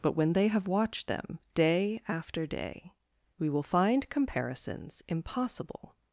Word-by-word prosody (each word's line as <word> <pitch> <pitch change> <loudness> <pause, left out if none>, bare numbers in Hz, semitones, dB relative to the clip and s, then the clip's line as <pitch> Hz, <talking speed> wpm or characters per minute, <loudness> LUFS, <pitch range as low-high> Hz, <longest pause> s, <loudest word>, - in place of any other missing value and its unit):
But 155 - +3
when 160 +1 +3
they 195 +3 +5
have 215 -3 +1
watched 210 +4 0
them 170 - -4 0.2
day 180 +7 +4
after 165 0 -3
day, 180 +4 -7 0.5
we 155 -3 +1
will 145 0 +1
find 200 - +3
comparisons 280 -2 -3
impossible. 230 +9 -4
180 Hz, 135 wpm, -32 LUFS, 165-220 Hz, 0.5 s, they